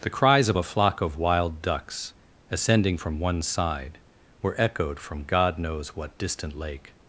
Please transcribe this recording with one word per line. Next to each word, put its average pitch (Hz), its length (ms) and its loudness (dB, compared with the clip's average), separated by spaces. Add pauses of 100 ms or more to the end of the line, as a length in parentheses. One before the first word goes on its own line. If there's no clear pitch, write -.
The - 80 -4
cries 135 400 6
of 95 80 2
a 87 80 2
flock 101 380 2
of 80 160 -2
wild 85 440 2
ducks, - 520 -6 (360)
ascending 95 480 2
from 78 220 -4
one 87 220 0
side, 76 580 -4 (420)
were 98 160 -2
echoed 80 400 0
from 73 280 -10
God 90 320 2
knows 80 360 -6
what 76 240 -10
distant 78 400 -6
lake. 76 360 -10 (160)